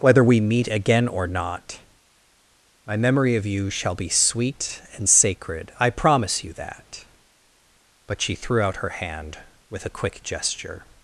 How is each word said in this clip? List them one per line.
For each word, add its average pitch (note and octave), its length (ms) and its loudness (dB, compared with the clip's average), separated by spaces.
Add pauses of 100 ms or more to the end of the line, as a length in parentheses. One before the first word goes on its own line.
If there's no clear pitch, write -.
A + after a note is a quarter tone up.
Whether C3 220 8
we A#2+ 160 6
meet A2+ 280 2
again A2+ 400 2
or F#2 200 -4
not, F2 500 -6 (1080)
my G#2 100 -4
memory B2+ 380 2
of G2+ 100 -2
you G2 240 -2
shall - 240 -4
be F2 160 -6
sweet - 720 -2 (140)
and G2+ 120 -4
sacred, - 720 0
I A#2+ 120 4
promise C3+ 520 2
you - 120 -14
that." - 500 -14 (1000)
But - 160 -6
she - 120 -2
threw A#2 280 0
out F#2+ 140 -2
her - 120 -6
hand D#2 480 -10 (320)
with G2+ 160 -12
a - 60 -6
quick - 320 -8
gesture. - 640 -8 (180)